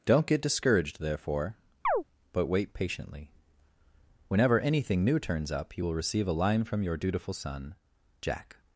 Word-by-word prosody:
Don't 150 +3 +6
get 155 -1 +3
discouraged, 125 - +3
therefore, 75 -1 -3 0.8
but - - +2
wait 95 +3 0
patiently. 75 -6 -6 1.0
Whenever 115 +3 +5
anything 135 -11 +1
new 145 +8 +4
turns 80 - -3
up 70 +1 -5
you 90 - -4
will 85 -2 -1
receive 90 +6 0
a 90 - +1
line 105 +7 +2
from 105 -1 -2
your 85 -3 -2
dutiful 95 +2 -3
son 70 -4 -8 0.5
"JACK." - - -6
95 Hz, 150 wpm, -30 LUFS, 80-110 Hz, 1.0 s, Don't